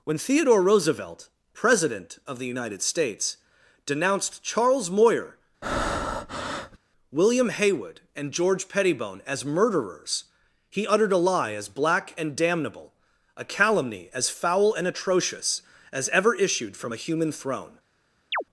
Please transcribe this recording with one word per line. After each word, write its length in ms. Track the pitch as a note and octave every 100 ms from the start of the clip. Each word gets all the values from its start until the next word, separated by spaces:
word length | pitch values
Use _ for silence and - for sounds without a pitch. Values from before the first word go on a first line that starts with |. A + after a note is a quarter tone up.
When 140 | - D#3
Theodore 460 | - C#4+ C#4 G#3+
Roosevelt, 640 | F3+ G#3 D#3 A2 F2+ E2+ - _ _
president 640 | - A3 A3+ D#3 G#2 E2+ -
of 140 | - B2
the 80 | B2+
United 340 | B2 A#2 F#2+
States, 560 | - E3+ C#3 F#2 - - _ _ _ _
denounced 560 | - C#3+ F3+ G3 - -
Charles 480 | - - B3 C4+ F3
Moyer, 480 | G3 A3+ D3 F2+ - _ _ - - - - - - - - - - - - _ _ _
William 360 | C#3 G#3 B3 A#3+
Haywood 540 | E3 G#3 E3 F2+ - _
and 200 | - C#3+
George 340 | C3 F3+ F#3 -
Pettibone 540 | G3 F#3 C3+ G#2+ F#2+ C3
as 200 | C#3 C#3+
murderers, 800 | D#3 A#3+ F3+ G2+ E2 - - - _ _ _ _
he 180 | F#3+ G3+
uttered 260 | G#3 G#3+
a 40 | F#3
lie 360 | F3+ F3+ A#2
as 160 | G#2 G2+
black 440 | - D3+ F3+ - -
and 180 | D#3 C#3
damnable, 560 | E3 F3 C3 E2 D2+ _ _ _ _ -
a 80 | -
calumny 640 | - G#3 G3 C3 G2+ F2
as 160 | B2+ -
foul 460 | - F3 F#3 G#3
and 120 | D#3+ F3
atrocious 760 | - - F#3 - - - - _ - -
as 160 | C3+ C3
ever 240 | F#3 G#3 F#3
issued 400 | G3 - G#2+ F#2
from 180 | B2
a 100 | A2+
human 300 | - D#3+ D#3+
throne. 420 | - C3+ A#2+ E2+ - _ _ _ _ _ - -